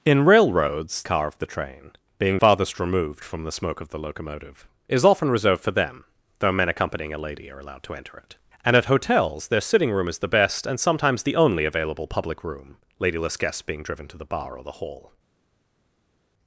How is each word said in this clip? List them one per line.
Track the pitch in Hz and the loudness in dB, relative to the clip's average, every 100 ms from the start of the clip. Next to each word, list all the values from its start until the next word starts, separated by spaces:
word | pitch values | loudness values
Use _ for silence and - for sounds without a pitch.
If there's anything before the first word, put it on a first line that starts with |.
In | - 139 | 4 4
railroads | 147 220 175 85 73 73 80 - | 8 8 6 4 2 -2 -6 -8
car | - 85 76 | -2 -2 -2
of | - | -6
the | |
train, | - - 69 67 76 _ _ _ | -8 -6 -8 -10 -20 _ _ _
being | 98 95 | 0 6
farthest | 113 95 92 - | 6 6 0 -2
removed | 90 92 78 73 | -2 0 -2 -8
from | - 82 80 | -12 -10 -8
the | |
smoke | - 87 76 | -6 -6 -6
of | 80 | -10
the | 78 | -10
locomotive, | 78 - 78 76 73 - - _ - | -10 -10 -12 -12 -14 -20 -20 _ -2
is | 131 180 | 4 4
often | 196 147 | 4 2
reserved | 120 104 92 | 2 2 2
for | - | 0
them | 95 82 127 _ _ _ _ | -2 -2 -6 _ _ _ _
(though | 101 | 0
men | 95 87 | 2 0
accompanying | - 90 82 76 | 0 -2 -2 -8
a | 76 | -8
lady | 76 71 69 | -8 -10 -14
are | 69 | -16
allowed | 71 67 | -16 -16
to | - | -12
enter | 73 62 - | -12 -12 -20
it); | _ - _ _ 120 | _ -20 _ _ 4
and | 120 | 4
at | |
hotels | - 135 - 233 87 73 - | 4 0 2 0 0 -4 -2
their | 110 | -2
sitting | - 220 143 | 2 2 2
room | 98 87 | 0 -2
is | 82 | -4
the | 92 | 0
best | 110 98 - - | 2 2 0 -6
and | 127 | -2
sometimes | - 160 143 120 | 0 2 0 0
the | - 156 | -2 2
only | 156 85 | 2 4
available | 76 80 78 78 76 | 0 -2 -4 -6 -6
public | - 82 78 | -6 -4 -8
room, | 85 69 67 69 _ _ | -8 -12 -16 -20 _ _
ladyless | 92 82 82 - | -2 0 -4 -2
guests | 80 - | -4 -4
being | - 76 | -8 -8
driven | 76 73 73 | -8 -10 -12
to | 76 | -16
the | 76 | -8
bar | 82 67 64 | -8 -8 -12
or | |
the | 67 - | -14 -10
hall. | 80 69 - _ _ _ _ _ _ _ _ _ _ _ _ _ | -12 -12 -20 _ _ _ _ _ _ _ _ _ _ _ _ _